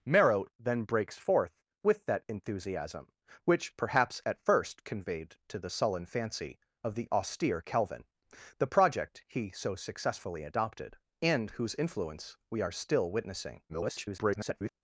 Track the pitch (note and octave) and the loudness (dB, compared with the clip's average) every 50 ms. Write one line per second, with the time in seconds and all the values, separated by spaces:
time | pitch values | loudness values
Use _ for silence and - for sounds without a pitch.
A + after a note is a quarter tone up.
0 | _ B2 D3+ G3+ F#3 C3 G#2+ G2 G2 - _ _ A2+ A#2+ A#2+ A#2+ A2 G2 A2+ A2 | _ 4 6 8 8 8 6 4 0 -4 _ _ -2 0 0 0 0 2 2 2
1 | G2+ - - - - - F#3+ C#3 F#2 E2+ _ _ _ _ _ _ - G#3 G#3 G#3 | 2 0 -6 -6 0 4 4 4 4 2 _ _ _ _ _ _ 2 2 2 2
2 | _ - A2 - _ - A2 G2 _ - G#2 F#2+ - G2 F#2 D#2+ D2 E2+ - D#2 | _ -2 -2 -2 _ -6 -8 -6 _ -4 -6 -4 -4 -4 -4 -4 -6 -6 -8 -12
3 | C2+ _ _ _ _ _ - - _ - E3+ E3+ - - _ - A#2+ G#2+ - C3 | -14 _ _ _ _ _ -20 -2 _ 4 4 4 2 -10 _ -4 -2 2 4 4
4 | B2 - - - _ A2 G2+ _ _ - G3+ B2+ E2+ - - - _ - A#2 G#2 | 4 4 -2 -4 _ -4 -4 _ _ 4 4 4 4 -2 -10 -14 _ -8 -8 -6
5 | F2+ G2 F2 D#2+ D#2+ - - _ _ _ - G2+ F2 F2+ - - B2+ A2 F#2+ F2 | -4 -4 -6 -6 -6 -10 -16 _ _ _ -10 -8 -6 -6 -2 0 0 0 0 -2
6 | F2 - - B2 A2+ G#2+ - - E2+ C#2 B1+ _ _ _ _ _ - A2+ G#2 A#2 | -6 -4 -4 -4 -4 -4 -6 -8 -10 -10 -10 _ _ _ _ _ -8 -6 -4 -4
7 | A#2 - - G#2 F#2 - - - F3 C3+ F2+ E2 - - - A#2+ G#2+ - C2 A#1 | -4 0 0 0 0 -2 -4 -2 0 0 0 -2 -4 -2 0 0 0 0 -4 -14
8 | - _ _ _ _ _ - - - - _ _ C#3 C3 - G3 F#3+ E3+ C3 G#2+ | -14 _ _ _ _ _ -20 -20 -20 -20 _ _ -2 4 6 6 6 6 4 0
9 | D2+ - _ - _ _ - C3 A2 F#2+ - - - A#2 F#2+ - - - G2+ - | -6 -6 _ -20 _ _ -4 -4 -4 -4 -8 -6 -4 -4 -4 -4 -8 -12 -12 -4
10 | - B2+ A#2 - - G2+ F2 D#2+ D2+ D2+ - A2+ A2 A2 - - - A1+ - _ | -4 -4 -4 -4 -8 -8 -8 -6 -8 -4 -2 -2 -2 -2 -4 -10 -12 -12 -12 _
11 | _ _ _ _ - E3 D#3+ B2+ A2 G2+ - - A#2+ A2 - - D#3 E3 - G#2+ | _ _ _ _ 0 2 2 2 0 -4 -4 -4 -4 -4 -2 -2 -4 -2 -2 -4
12 | F2 D#2 D#2 D2+ - - - _ _ _ A#2+ A2 F#2+ F2 F2 - - - D#3 C3 | -4 -4 -6 -12 -14 -16 -18 _ _ _ -4 -2 -2 -2 -4 -8 -2 0 2 2
13 | F#2 E2+ F#2 A2+ - F#2+ F#2+ - - D2 A#1 - _ _ D#2+ E2 C#2+ - - - | 2 2 -2 -4 -4 -4 -10 -8 -10 -12 -12 -14 _ _ -6 -4 -4 -4 -4 -6
14 | - G#2+ G2 F#2 G#2+ G#2 G2+ F#2+ G#2+ - - _ G2 A2 _ _ | -8 -8 -6 0 2 2 2 0 -2 -6 -4 _ -6 -8 _ _